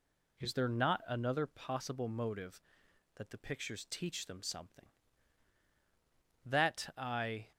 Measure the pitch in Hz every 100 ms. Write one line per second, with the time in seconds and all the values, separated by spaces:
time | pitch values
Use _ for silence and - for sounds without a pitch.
0 | _ _ _ _ 120 - 127 117 135 185
1 | - 120 120 139 147 - - 131 - 131
2 | 117 113 113 101 92 - _ - _ _
3 | _ - 107 - - 143 - 107 - -
4 | 175 - - 92 - 85 87 - - _
5 | _ _ _ _ _ _ _ _ _ _
6 | _ _ _ _ 123 139 160 - - -
7 | 127 120 113 110 110